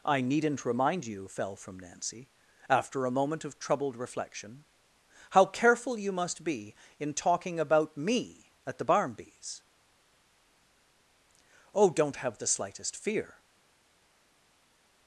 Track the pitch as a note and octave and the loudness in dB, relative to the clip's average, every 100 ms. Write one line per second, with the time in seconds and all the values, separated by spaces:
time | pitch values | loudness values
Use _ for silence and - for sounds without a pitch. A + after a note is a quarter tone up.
0 | - C#3 B2+ D3+ D3+ C#3 B2+ A#2+ C#3 F3+ | 2 2 2 2 0 -2 -2 2 2 0
1 | A#2 G2 F#2+ - G2+ G2 - F#2 F2+ F#2 | -6 -10 -10 -6 -6 -8 -14 -16 -16 -10
2 | - A2+ C3+ _ _ _ - B2+ - C#3 | -10 -10 -20 _ _ _ 0 0 0 -4
3 | B2+ B2+ C#3+ D#3 D3+ - - C#3 C#3 A#2 | 0 0 0 -2 -8 -12 -2 0 0 -6
4 | B2 - G2 - G#2+ C3+ _ _ _ _ | -8 -8 -8 -12 -16 -18 _ _ _ _
5 | _ - - F#3+ F#3+ - A#3 A#3 C#4 A3+ | _ -20 4 6 6 6 6 6 0 -4
6 | G3 F#3 F3 - E3 B2+ G#2 - - _ | -2 -2 -4 -4 -4 -4 -6 -18 -20 _
7 | D3 C#3+ F3+ F3 F#3 E3+ D3 D#3 D#3 - | -6 -2 2 2 0 -2 4 4 4 -4
8 | E3 A#3+ G2+ E2+ _ _ - - B2 F#3+ | -2 0 -2 -14 _ _ -12 -6 2 4
9 | D#3+ G#2 E2+ _ - - _ _ _ _ | 2 -6 -18 _ -16 -16 _ _ _ _
10 | _ _ _ _ _ _ _ _ _ _ | _ _ _ _ _ _ _ _ _ _
11 | _ _ _ _ _ _ _ - G3+ D#3 | _ _ _ _ _ _ _ 4 4 4
12 | D3 - C3 G#2+ A#2 - G2 - F#2+ - | 0 0 -6 -4 -4 -2 -4 -8 -10 -6
13 | - G#3 E2+ - _ _ _ _ _ _ | -2 -2 -4 -14 _ _ _ _ _ _
14 | _ _ _ _ _ _ _ _ _ _ | _ _ _ _ _ _ _ _ _ _